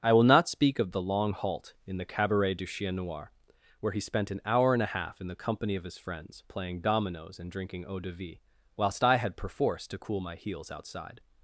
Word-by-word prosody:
I 115 0 +6
will 115 +1 +10
not 135 +7 +9
speak 140 -3 +3
of 105 -6 +1
the 95 - -2
long 100 +3 0
halt - - -5
in 95 -1 -6
the 90 - -5
cabaret 100 -1 +2
du 95 +1 -6
Chien 95 0 -4
Noir, 85 -5 -7 0.5
where - - 0
he 105 - -3
spent 100 0 -2
an 100 - -5
hour 125 +4 +5
and 120 - +4
a 105 - +1
half - - -5
in 90 - -8
the 90 - -8
company 110 -3 -2
of 95 - -6
his 90 - -10
friends, - - -10
playing 90 -2 -7
dominoes 95 -4 -1
and 90 0 -11
drinking 95 -2 -8
eau 95 -1 -7
de 90 +1 -7
vie 85 -1 -11 0.4
whilst 100 +3 +1
I 125 +1 +8
had 100 -7 -3
perforce - - -2
to - - -8
cool 100 -3 -4
my 85 -2 -8
heels - - -9
outside. - - -11
95 Hz, 230 wpm, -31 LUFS, 90-110 Hz, 0.5 s, will